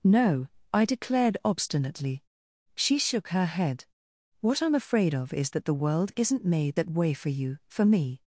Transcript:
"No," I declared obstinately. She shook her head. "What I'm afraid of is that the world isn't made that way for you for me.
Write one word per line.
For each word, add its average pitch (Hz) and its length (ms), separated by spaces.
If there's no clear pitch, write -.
"No," 190 440
I 214 120
declared 247 600
obstinately. 139 760
She - 220
shook 247 320
her 185 160
head. 160 400
"What 233 220
I'm 320 140
afraid 208 380
of 131 180
is 139 200
that 151 140
the 147 140
world 156 360
isn't 240 300
made 151 320
that 165 160
way 165 220
for 147 160
you 135 280
for - 180
me. 156 360